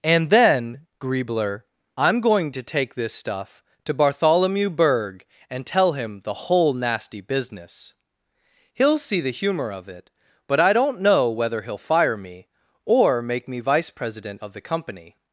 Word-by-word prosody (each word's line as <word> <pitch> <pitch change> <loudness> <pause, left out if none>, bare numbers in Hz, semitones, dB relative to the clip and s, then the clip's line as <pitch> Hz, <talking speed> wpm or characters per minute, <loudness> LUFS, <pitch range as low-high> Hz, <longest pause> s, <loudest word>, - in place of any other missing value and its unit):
And 165 0 +3
then, 140 - +4
Griebler, 115 -6 -3 0.3
I'm 240 - +3
going 210 -10 +2
to 130 -1 -8
take 135 0 -3
this 115 -2 -4
stuff 95 +2 -7 0.2
to 150 - -2
Bartholomew 165 +8 +3
Berg 120 - 0 0.2
and 125 +1 -8
tell 185 -2 +3
him 110 -7 -8
the 105 - -5
whole 170 - +2
nasty 120 -4 -4
business. 105 -6 -6 0.8
He'll 285 +5 +3
see 215 - 0
the 130 - -3
humor 175 - -3
of 95 -1 -12
it. 90 -2 -17 0.4
But 140 - +1
I 195 - +6
don't 255 +3 +1
know 195 -10 +4
whether 115 0 -3
he'll 100 - -9
fire 160 -2 +1
me, 90 -2 -16 0.4
or 120 - +4
make 120 +1 -5
me 125 -2 -7
vice 145 +6 +1
president 110 -4 -9
of 105 -2 -13
the - - -13
company. 105 - -8
130 Hz, 160 wpm, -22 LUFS, 110-165 Hz, 0.8 s, I